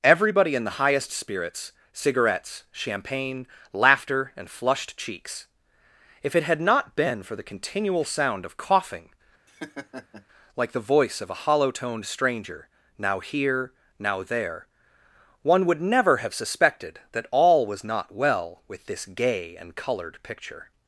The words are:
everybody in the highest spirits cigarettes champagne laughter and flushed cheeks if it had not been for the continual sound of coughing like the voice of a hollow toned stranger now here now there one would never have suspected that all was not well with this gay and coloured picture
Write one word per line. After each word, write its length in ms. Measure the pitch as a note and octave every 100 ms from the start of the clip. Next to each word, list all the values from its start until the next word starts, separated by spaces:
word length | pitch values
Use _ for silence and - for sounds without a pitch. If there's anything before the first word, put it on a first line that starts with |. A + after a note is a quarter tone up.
everybody 520 | C3+ E3 G#3+ G3 F3
in 80 | C3
the 200 | A2 -
highest 280 | C#3 C#3 -
spirits 600 | - - G2 E2+ - - _ _
cigarettes 680 | - D3 B2+ A2+ F#2 - - _
champagne 760 | - - G2+ G#2 C3+ C3+ C3 B2+ - -
laughter 600 | F#2+ B2+ C3+ - C3+ C3+
and 140 | - -
flushed 480 | - B2 C3+ - -
cheeks 480 | - F#2+ - - - _ _ _ _ _ _ _
if 120 | C#3+
it 60 | F3
had 180 | D#3 D#3
not 360 | F3 C4+ -
been 260 | - D3 A2+
for 140 | F#2
the 80 | G#2+
continual 600 | - G2+ - G3 G#3 F3+
sound 400 | D3 - C#3 G2
of 140 | F#2 -
coughing 520 | - F#3+ - E2+ E2+ _ _ _ _ _ D#3+ - - B2+ - G#3 _ _ _ -
like 140 | A#2+
the 240 | C3 A2
voice 260 | D3 B2+ -
of 100 | G2
a 160 | F#2 -
hollow 260 | D3 C3+
toned 340 | - B2 A2+ G2
stranger 600 | - C3 A#2 F#2+ D#2 - _ _ -
now 220 | G2+ G2
here 540 | - D3 C#3 C3 B2+ _ _ _
now 240 | G#2 G2
there 460 | F#2+ A#2+ F#2 E2 - _ _ _ _ _ _ _
one 240 | C#3+ F#3 F3
would 160 | D#3
never 360 | F3+ B3 G3 B2+
have 140 | A2
suspected 680 | - A2 - D3+ - E2 - _
that 160 | A#2 -
all 340 | B2+ F3 D#3+ G#2+
was 160 | G2+
not 320 | G#2+ A2 -
well 480 | G#2 C#3+ G#2 E2+ F2 _
with 180 | F#2+ -
this 180 | G2
gay 520 | - F2+ B2 G2+ E2+ E2+
and 180 | F2
coloured 460 | - - G#2+ E2+ -
picture 480 | - A2+ - - - _